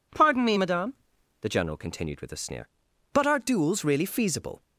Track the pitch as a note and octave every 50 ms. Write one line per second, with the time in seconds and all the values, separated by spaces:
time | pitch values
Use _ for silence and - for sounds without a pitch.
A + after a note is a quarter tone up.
0 | _ _ - - D#4 D4+ C#4 B3 B3 A#3 G#3 G3+ F#3+ E3+ F3+ F3 F#3 B3 - _
1 | _ _ _ _ _ _ _ _ - A2 - G#2 F2 D#2+ D2+ - - F2 - -
2 | F2 D#2 C#2+ - - - - - - - C2+ A#1 - _ _ _ _ _ _ _
3 | _ _ _ C#4 C#4+ C#4+ D4 C#4 - - B3+ G3 D3 D3+ G#3+ G3+ - D3 C#3+ C#3
4 | F3 - - - A#3 F#3+ C#3+ - - - G1+ - _ _ _